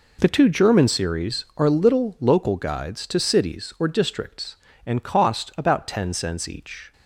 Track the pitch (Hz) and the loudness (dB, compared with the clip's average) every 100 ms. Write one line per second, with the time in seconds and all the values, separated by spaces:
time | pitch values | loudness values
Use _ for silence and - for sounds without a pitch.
0 | _ - 175 - 269 156 202 226 123 - | _ 0 2 4 4 4 4 6 4 2
1 | 90 82 90 - - - 151 151 214 262 | -2 -4 -4 -8 -10 -2 0 4 4 2
2 | 233 - - 175 123 92 80 69 73 107 | -2 -2 2 2 2 -4 -4 -6 -8 -10
3 | - 175 - 214 85 - - - 160 190 | -6 -4 0 0 0 -8 -16 -6 -2 0
4 | 180 - - - - - _ _ - 117 | -2 -4 -12 -14 -16 -16 _ _ -6 -6
5 | - 196 175 110 - - 160 147 - - | 0 2 2 0 -10 -4 0 0 -2 -6
6 | 90 87 85 85 - - - - - _ | -4 -4 -6 -6 -10 -12 -16 -18 -20 _